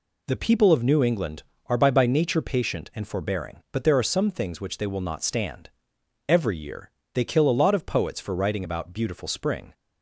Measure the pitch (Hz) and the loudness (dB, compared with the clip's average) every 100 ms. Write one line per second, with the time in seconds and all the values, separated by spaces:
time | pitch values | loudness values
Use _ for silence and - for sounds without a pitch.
0 | _ _ - 123 - 226 202 147 120 151 | _ _ -6 -4 2 4 6 6 4 4
1 | 120 107 82 78 _ _ - 120 139 131 | 2 0 -4 -6 _ _ -4 2 4 4
2 | 123 139 170 165 - 127 120 82 73 - | 4 2 0 -2 -2 -2 -2 -6 -8 -8
3 | 101 101 87 92 55 - _ 131 156 135 | -6 -4 -2 -4 -4 -12 _ 0 2 2
4 | 113 185 208 - 95 80 95 - 104 98 | 2 0 0 -2 -6 -6 -8 -4 -4 -2
5 | 90 78 - 120 95 62 - _ _ _ | -4 -4 -4 -4 -4 -8 -20 _ _ _
6 | _ _ - 170 135 85 71 50 - _ | _ _ 0 2 2 -4 -8 -12 -14 _
7 | _ - - 160 147 120 170 202 - 127 | _ -4 0 2 4 4 2 0 0 -2
8 | 85 - - 90 98 104 87 85 85 95 | 0 -4 -6 -2 0 -2 -4 -6 -6 -4
9 | 110 85 80 - 156 80 - _ _ _ | -4 -4 -8 -6 -4 -6 -10 _ _ _